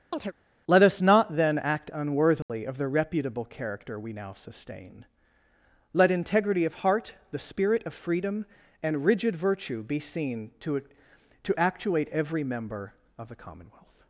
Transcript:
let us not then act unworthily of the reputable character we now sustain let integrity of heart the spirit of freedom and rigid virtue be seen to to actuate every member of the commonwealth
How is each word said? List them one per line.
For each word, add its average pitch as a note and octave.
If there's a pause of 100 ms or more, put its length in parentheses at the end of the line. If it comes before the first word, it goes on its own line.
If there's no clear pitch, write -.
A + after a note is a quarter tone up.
(680)
let F#3
us G3
not F#3+
then D#3
act D3+
unworthily D3
of B2+
the C#3
reputable C3+
character G#2+
we A2+
now G2+
sustain G2+ (840)
let F3+
integrity F#3
of D#3+
heart G3+ (160)
the D3
spirit G#3
of D#3
freedom G3 (360)
and D#3
rigid G#3+
virtue D#3+
be C#3
seen B2 (100)
to C#3+ (600)
to -
actuate E3+
every D#3
member A2 (220)
of A2+
the A#2+
commonwealth -